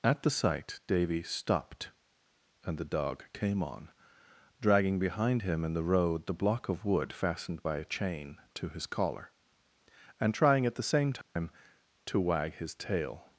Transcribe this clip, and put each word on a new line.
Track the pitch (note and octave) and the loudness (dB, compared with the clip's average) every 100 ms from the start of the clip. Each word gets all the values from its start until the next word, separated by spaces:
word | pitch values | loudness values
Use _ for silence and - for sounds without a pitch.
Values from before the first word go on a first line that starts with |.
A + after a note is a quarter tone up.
At | A2+ D3 | 2 2
the | D#3 | 0
sight | - G2+ D2 - - - | 2 0 0 -6 -16 0
Davy | F#2 E2+ E2 | 2 2 0
stopped, | F2 - - F2 - - - _ _ _ _ _ _ _ | -4 -8 0 0 0 -16 -16 _ _ _ _ _ _ _
and | - D#2+ | -6 -6
the | D#2 | -2
dog | D#2+ C#2 C2+ - | -2 -2 -6 -12
came | - G2+ G2+ | -4 -2 0
on, | D2+ G1+ - _ _ _ - - _ _ | -2 -6 -16 _ _ _ -20 -20 _ _
dragging | A2 G2+ F#2+ F#2+ | 4 6 6 2
behind | F2+ G#2 A#2 B2 | 0 0 0 2
him | F#2+ E2 | 0 0
in | D#2+ | 0
the | E2 | 0
road | E2 F#2 F2 E2 | 4 4 4 0
the | - F2 | -4 0
block | G2+ A#2 - | 0 0 -2
of | F2 | -4
wood | G#2+ F2+ C2+ | 0 0 0
fastened | - F2+ E2 - E2 | -2 -2 -2 -6 -6
by | D#2+ D2+ | -4 -4
a | |
chain | D#2 - G2 D#2+ C#2+ - _ | -6 -4 -4 -4 -8 -16 _
to | - E2+ | -8 -8
his | D#2+ - | -8 -8
collar, | - F2+ G1+ - _ _ _ _ _ _ - - _ | -2 -2 -2 -14 _ _ _ _ _ _ -20 -20 _
and | A2 | -2
trying | - D3 C3+ | 4 4 6
at | B2 | 2
the | - - | 0 0
same | D3 C#3+ | 2 2
time | B2+ - E2+ E2 - - _ _ _ | -2 -6 -6 -6 -8 -20 _ _ _
to | - A2 | -2 0
wag | F2 E2 D#2 | 2 0 0
his | - E2 | -6 -10
tail. | - - F#2 C#2 A1 - | -8 -4 -2 -2 -8 -16